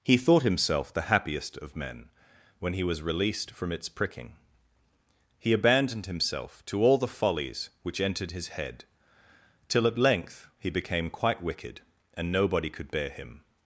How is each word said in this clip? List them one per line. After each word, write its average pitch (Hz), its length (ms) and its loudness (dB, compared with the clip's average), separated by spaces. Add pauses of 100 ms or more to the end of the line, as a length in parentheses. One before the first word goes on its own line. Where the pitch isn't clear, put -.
He 127 140 8
thought 160 260 6
himself 85 480 0
the - 200 -2
happiest 76 460 0
of - 180 -14
men 62 340 -10 (500)
when 90 140 -2
he 95 100 -2
was 85 180 0
released 85 500 -2
from 87 200 -6
its - 180 -8
pricking. 64 440 -6 (1040)
He 113 140 2
abandoned 117 540 4
himself 80 600 -6
to 101 160 0
all 131 140 8
the 127 100 -2
follies 80 640 -2 (140)
which - 180 -6
entered 95 300 -2
his 85 180 -10
head, 78 360 -10 (840)
till 117 200 4
at 113 100 0
length 120 520 0 (100)
he 95 100 -4
became 85 400 -2
quite 113 320 -2
wicked, - 400 -8 (340)
and 85 160 -4
nobody 87 380 0
could 71 220 -12
bear 71 180 -4
him. 64 340 -16 (220)